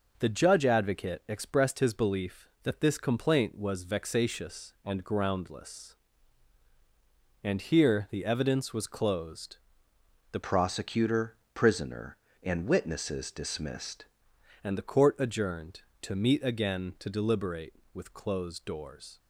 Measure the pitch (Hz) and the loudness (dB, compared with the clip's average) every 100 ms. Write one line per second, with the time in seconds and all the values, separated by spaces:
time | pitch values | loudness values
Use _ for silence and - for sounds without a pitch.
0 | _ _ 117 104 170 190 131 113 101 95 | _ _ -2 4 4 6 6 4 2 -4
1 | 95 85 - 107 - 143 135 - 127 104 | -6 -8 -8 -10 0 2 2 2 0 2
2 | 107 95 90 - - _ - - 151 - | 0 0 -4 -10 -20 _ -8 2 0 2
3 | - 117 - 156 107 - 101 95 90 101 | -2 0 2 2 2 -2 -4 -4 -2 -4
4 | - 120 117 - 80 - - _ 101 98 | 0 0 0 -2 -10 -12 -18 _ -6 -6
5 | - 104 98 95 87 71 - - - _ | -2 0 0 -2 -6 -12 -16 -18 -20 _
6 | _ _ _ _ _ _ _ _ _ _ | _ _ _ _ _ _ _ _ _ _
7 | _ _ _ _ 104 98 - 165 143 104 | _ _ _ _ -4 -4 4 6 6 4
8 | 101 101 92 117 135 135 - 113 - - | 0 -6 -2 0 2 0 -2 -6 -8 -2
9 | 110 92 82 78 - - _ _ _ _ | 0 0 -4 -12 -16 -18 _ _ _ _
10 | _ _ _ 101 - 95 92 - 101 113 | _ _ _ -8 2 4 4 0 -2 0
11 | 110 113 113 _ _ - 117 98 67 58 | 2 0 -2 _ _ 4 6 6 -4 -8
12 | 58 - _ _ - 85 95 180 - 76 | -12 -16 _ _ -2 -2 2 2 2 -6
13 | - 71 - - 71 - 76 64 - - | -4 -6 -6 -8 -8 -6 -6 -6 -12 -14
14 | - _ _ _ _ - 104 95 - 135 | -20 _ _ _ _ -10 -6 -4 0 6
15 | 143 - 127 107 98 85 80 - _ _ | 6 6 -4 0 -2 -4 -10 -18 _ _
16 | - 95 113 147 127 113 101 92 92 - | -6 0 2 2 0 0 -2 -2 -6 -8
17 | 107 101 107 107 95 82 80 _ _ 92 | -6 -2 0 0 -2 -6 -10 _ _ -14
18 | - - - 95 87 82 - 80 71 67 | -14 -10 -4 -4 -4 -8 -10 -10 -12 -16
19 | - - | -20 -20